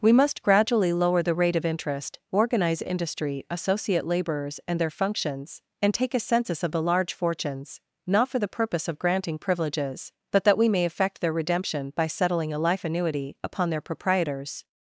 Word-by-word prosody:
We 220 +1 +7
must 275 +4 +5
gradually 205 -2 +4
lower 175 0 +3
the 170 -1 0
rate 175 0 +2
of 165 - +1
interest, 150 -4 -3
organize 195 -6 +2
industry, 155 -6 -3
associate 190 +1 0
laborers 160 -4 -2
and 175 -1 -1
their 165 - +2
functions, 155 -5 -3 0.2
and 205 0 +3
take 255 +2 -1
a - - +3
census 235 -8 0
of 170 - 0
the 165 - 0
large 175 +2 +1
fortunes, 145 -5 -4 0.3
not 205 +7 +4
for 260 -1 -2
the 205 - 0
purpose 195 -6 -2
of 165 -3 -4
granting 175 -2 0
privileges, 155 -6 -2 0.2
but 200 - +4
that 205 -2 +6
we 225 +1 +5
may 185 -5 +3
effect 190 +3 -1
their 165 -2 +1
redemption 160 -4 -2
by 165 -1 +1
settling 170 -1 0
a 150 - -3
life 170 +4 +1
annuity 160 -5 -2
upon 180 -2 -2
their 155 -2 -2
proprietors. 160 -5 -2
175 Hz, 180 wpm, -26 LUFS, 160-195 Hz, 0.3 s, We